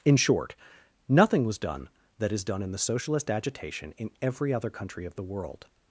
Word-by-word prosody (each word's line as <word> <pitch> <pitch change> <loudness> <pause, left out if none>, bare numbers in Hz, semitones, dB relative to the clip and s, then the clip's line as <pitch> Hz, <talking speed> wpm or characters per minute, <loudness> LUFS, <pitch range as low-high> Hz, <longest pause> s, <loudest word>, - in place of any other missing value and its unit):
In 145 -2 +8
short, - - +3 0.5
nothing 155 - +7
was 110 -3 -2
done 70 -7 -6 0.3
that 105 -2 -1
is 105 -3 -1
done 95 +1 -3
in 95 -1 -6
the 95 - -6
socialist 140 - 0
agitation 105 -7 -4
in 110 -2 -7
every 130 +2 0
other 115 -1 -2
country 95 -4 -10
of 90 - -11
the 100 - -8
world. 95 0 -9
110 Hz, 195 wpm, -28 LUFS, 95-130 Hz, 0.5 s, In